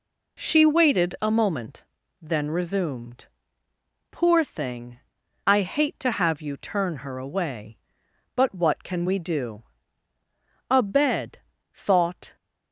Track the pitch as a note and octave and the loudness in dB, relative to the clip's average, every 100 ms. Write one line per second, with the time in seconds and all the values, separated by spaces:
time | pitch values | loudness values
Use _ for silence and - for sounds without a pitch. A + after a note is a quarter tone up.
0 | _ _ _ - - D#4 D#4 D4+ D#4+ G3+ | _ _ _ -10 0 4 4 6 4 4
1 | F3+ - G#3+ A3 G#3 D3 A2+ - _ _ | 0 0 0 2 2 0 -6 -14 _ _
2 | _ _ D3+ D#3 D3 E3 E3+ G3 E3+ B2 | _ _ -4 -2 0 -2 -2 -2 -2 -4
3 | A#2+ A#2+ - _ _ _ _ _ _ _ | -10 -16 -20 _ _ _ _ _ _ _
4 | _ - F4 E4+ D4+ - C3 A#2+ A#2+ A#2+ | _ 0 2 4 2 -4 -6 -6 -12 -16
5 | _ _ _ _ - G#3 F#3 - D4 _ | _ _ _ _ 2 2 0 0 -2 _
6 | B3+ G#3+ F3 D#3 D3+ C#3 - G#3 F#3+ C#3+ | -4 0 0 0 -6 -8 -4 -2 -2 -4
7 | C3+ C3 C3+ F3 E3 A#2 A2 - _ _ | -8 -8 -4 -2 -2 -6 -12 -18 _ _
8 | _ _ _ - C4 F3+ E3 - - F3 | _ _ _ 0 0 2 0 0 -4 -4
9 | F3 G3 E3 D#3 B2 G#2 - _ _ _ | -2 -2 -2 -4 -4 -8 -16 _ _ _
10 | _ _ _ _ _ _ _ C4 G3+ C4+ | _ _ _ _ _ _ _ 0 2 2
11 | C#4+ F3 A2+ - _ _ _ - - F#3 | 2 0 -4 -14 _ _ _ -10 2 2
12 | E3+ - - _ _ _ _ | 2 -4 -18 _ _ _ _